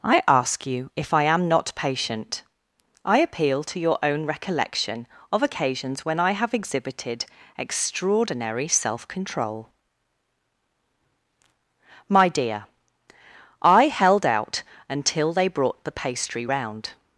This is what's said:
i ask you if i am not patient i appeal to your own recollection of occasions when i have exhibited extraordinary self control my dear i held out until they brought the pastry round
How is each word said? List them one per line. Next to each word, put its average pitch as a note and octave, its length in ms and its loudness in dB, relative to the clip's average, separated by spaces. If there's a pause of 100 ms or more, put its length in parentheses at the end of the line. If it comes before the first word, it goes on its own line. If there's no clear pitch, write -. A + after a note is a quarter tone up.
i E4 240 4
ask - 380 4
you C3 300 -6
if - 180 -2
i D3+ 120 4
am E3+ 220 2
not E3 280 2
patient - 680 -4 (640)
i G#3+ 140 4
appeal D3+ 460 0
to - 140 -8
your E3 220 2
own D3+ 240 0
recollection C#3 800 -4 (260)
of A3 120 2
occasions C3+ 600 -4
when D#3+ 160 -2
i F3+ 120 2
have A3 240 -2
exhibited C3 720 -6 (280)
extraordinary C#3 1120 -2
self A#2 400 -2
control A2+ 600 -6 (2500)
my F#3+ 200 6
dear A2 360 -4 (960)
i G#3 280 8
held G3 360 4
out A2 380 -2 (260)
until D3+ 440 -2
they F#3 140 2
brought C#3+ 360 -2
the - 80 -8
pastry A#2+ 560 -6
round A#2 460 -4 (260)